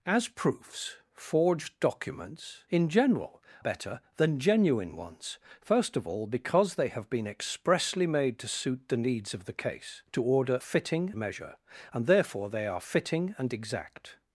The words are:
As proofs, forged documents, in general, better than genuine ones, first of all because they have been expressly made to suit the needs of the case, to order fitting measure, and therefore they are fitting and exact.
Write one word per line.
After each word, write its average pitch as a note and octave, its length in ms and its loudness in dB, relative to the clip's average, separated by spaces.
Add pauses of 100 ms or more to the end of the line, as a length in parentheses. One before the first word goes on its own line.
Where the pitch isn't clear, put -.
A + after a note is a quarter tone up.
As A#3 220 2
proofs, - 680 -4 (160)
forged E3 680 0
documents, - 920 -4
in E3+ 180 4
general, G#3 540 2 (160)
better G#2+ 420 -6 (160)
than D#3 240 2
genuine C3+ 560 4
ones, - 420 -12 (220)
first - 340 0
of A2 100 -2
all G2+ 220 -4
because E3+ 480 2
they C3+ 140 0
have A2+ 200 -8
been A2+ 200 -2
expressly - 760 0
made C#3 340 0
to G#2+ 100 -10
suit - 400 -4
the C3 80 2
needs A#2 360 -2
of F#2+ 120 -10
the G#2+ 80 -10
case, - 580 -8
to - 120 0
order B2+ 380 2
fitting F3 540 -2
measure, G#2+ 400 -8 (380)
and A#2 140 -2
therefore D3 420 4
they G#2+ 180 -2
are F2+ 140 -4
fitting F3 560 -2
and B2+ 160 -2
exact. A2 640 -10 (180)